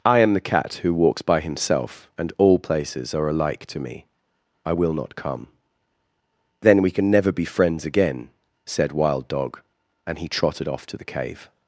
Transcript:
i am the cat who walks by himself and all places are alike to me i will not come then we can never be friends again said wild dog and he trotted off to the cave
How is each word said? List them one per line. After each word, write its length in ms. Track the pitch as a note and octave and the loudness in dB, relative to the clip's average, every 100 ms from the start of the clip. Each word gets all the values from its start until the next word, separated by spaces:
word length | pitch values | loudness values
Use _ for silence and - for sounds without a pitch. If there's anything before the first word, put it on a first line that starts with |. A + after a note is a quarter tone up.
i 160 | A#2+ A#2+ | 4 6
am 140 | A2 | 6
the 80 | G2 | 2
cat 380 | - F2 - - | 2 -2 -2 -4
who 140 | F2+ | -2
walks 260 | E2+ E2 - | 4 4 2
by 200 | - E2 | 0 0
himself 680 | D#2 D2 - D2 A#1+ - _ - | 0 -8 -2 -2 -2 -14 _ -8
and 160 | E2 - | -8 2
all 180 | G2 F2+ | 4 4
places 560 | - D#2 C#2+ - B1+ | 2 -4 -4 -10 -6
are 160 | D#2 D2+ | -4 -2
alike 380 | D#2 D2+ - - | -2 -2 -4 -10
to 120 | D#2 | -10
me 280 | B1+ - _ _ _ _ _ _ | -10 -12 _ _ _ _ _ _
i 80 | E2 | -4
will 220 | E2+ E2+ | 0 0
not 240 | D#2 - - | -2 -6 -10
come 320 | - B1 A#1+ _ _ _ _ _ _ _ _ _ _ _ | -8 -8 -12 _ _ _ _ _ _ _ _ _ _ _
then 200 | G#2+ G2+ | 6 6
we 100 | F#2+ | 4
can 200 | G2 G2+ | 0 2
never 220 | G#2 G2 | 4 2
be 120 | F2 | -2
friends 400 | E2 - F2 E2 | -4 0 0 0
again 440 | D#2 G2 F2 B1+ A#1+ _ _ _ | -2 0 0 -2 -12 _ _ _
said 280 | - - D2 | -8 -4 -2
wild 340 | D2+ D2+ C2+ C2 | 0 0 0 -4
dog 340 | C#2 B1+ - _ _ _ _ - | -6 -6 -10 _ _ _ _ -10
and 120 | D#2 | -8
he 100 | E2 | -8
trotted 400 | - D#2 - D#2 | -2 -2 -2 -6
off 180 | C2+ - | -6 -10
to 100 | - | -14
the 80 | |
cave 440 | - - B1+ - - _ | -10 -8 -8 -10 -20 _